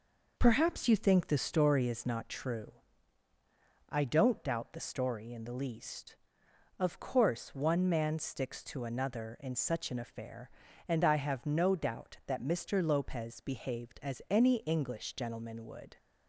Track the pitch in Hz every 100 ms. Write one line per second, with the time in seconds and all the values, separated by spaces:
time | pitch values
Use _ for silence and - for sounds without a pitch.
0 | _ _ _ _ 240 226 339 - - 220
1 | - 185 - 143 - 160 147 139 123 117
2 | 127 117 - - 135 113 107 - _ _
3 | _ _ _ _ _ _ _ _ _ 147
4 | 135 151 226 214 - 117 - 160 - -
5 | 127 110 113 120 113 123 139 113 - -
6 | - - _ _ _ _ _ - 180 -
7 | - 254 196 113 - 135 151 175 185 165
8 | 156 156 - - 135 - - 139 117 120
9 | 135 123 113 - 131 123 120 165 - 123
10 | 117 - 110 104 123 - - - - 165
11 | 156 151 143 131 147 151 185 185 127 117
12 | - - - 127 131 175 - 196 165 143
13 | - 127 117 - - 123 - 120 120 -
14 | 139 131 - 214 254 247 - 165 127 110
15 | - - 120 113 117 113 113 - - -
16 | _ _